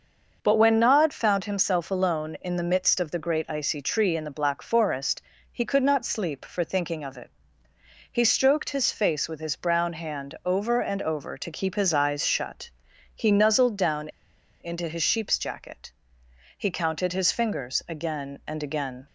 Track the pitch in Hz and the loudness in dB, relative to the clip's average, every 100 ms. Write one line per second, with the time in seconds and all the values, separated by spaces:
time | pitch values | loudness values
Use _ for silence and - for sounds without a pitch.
0 | _ _ _ _ 208 214 226 226 233 285 | _ _ _ _ 2 6 6 6 6 6
1 | 311 - 220 196 208 202 - 180 - 185 | 4 2 2 2 -2 -4 0 0 0 0
2 | 180 160 156 160 180 175 175 180 - - | 2 0 -4 -6 -4 -2 2 2 0 -2
3 | 160 170 170 160 156 151 143 147 - - | -2 -2 0 -2 0 -4 -4 -4 -2 0
4 | 202 160 151 143 147 139 - 233 202 135 | 2 2 -4 0 0 -2 0 2 4 0
5 | - - _ _ _ - 233 277 262 285 | -4 -6 _ _ _ -6 0 2 4 2
6 | - - 180 139 - - 165 190 175 156 | 0 -4 -4 -4 -8 -4 -2 -2 -2 -6
7 | 143 127 - _ _ _ _ _ - - | -6 -10 -16 _ _ _ _ _ -20 -20
8 | - - 226 - 262 294 - 277 - - | -6 0 2 4 4 4 0 -2 -2 0
9 | 196 151 - 151 156 - 175 170 175 165 | 0 0 -4 -4 -6 -2 0 2 0 -4
10 | 160 147 139 - 180 190 214 240 190 196 | -6 -6 -8 -6 -2 0 2 0 0 -2
11 | - 156 131 135 - - 190 208 190 151 | -2 -4 -6 -10 -10 -4 -2 0 2 2
12 | 143 147 - - 131 - - _ _ _ | 2 0 -2 -2 -4 -8 -16 _ _ _
13 | _ - 220 202 214 214 247 202 170 151 | _ -2 4 6 6 4 2 2 0 0
14 | 151 _ _ _ _ _ 170 170 170 165 | -6 _ _ _ _ _ -8 -4 -4 -2
15 | - 220 220 - 131 127 - - - _ | -2 -2 -2 -4 -4 -8 -12 -16 -18 _
16 | _ _ _ - - _ 202 180 165 156 | _ _ _ -20 -20 _ -4 0 -2 0
17 | 180 180 185 - 226 165 123 - - 156 | -2 0 0 0 -2 -2 -4 -6 -6 -4
18 | 165 151 139 139 - 156 147 147 139 127 | -2 -2 -6 -10 -8 -6 -2 -2 -4 -6
19 | 139 | -14